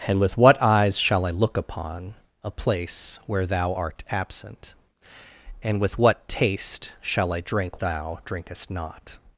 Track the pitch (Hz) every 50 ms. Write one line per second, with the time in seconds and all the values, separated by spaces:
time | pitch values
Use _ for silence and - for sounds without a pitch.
0 | - - 98 98 98 98 - 117 117 131 143 - 131 110 107 104 104 101 98 -
1 | - - 104 92 92 87 82 90 110 107 - 98 82 - - 82 80 80 82 90
2 | 92 95 107 - _ _ _ _ - 104 - - - 127 104 87 87 - - -
3 | - - - - - - 104 95 92 90 95 90 90 90 92 92 85 82 - -
4 | - - 107 98 92 _ - - - 107 - _ - - - _ _ _ _ _
5 | _ - - - - - - - - - - - - 110 104 101 101 98 - -
6 | 117 117 104 - _ - - - 131 101 98 - - - - - - - - -
7 | - - - 113 95 87 87 87 87 - 110 104 92 87 - - 101 87 80 78
8 | 78 80 82 - - - 95 87 82 - 87 - - - 98 90 80 80 - -
9 | _ - - - _ - _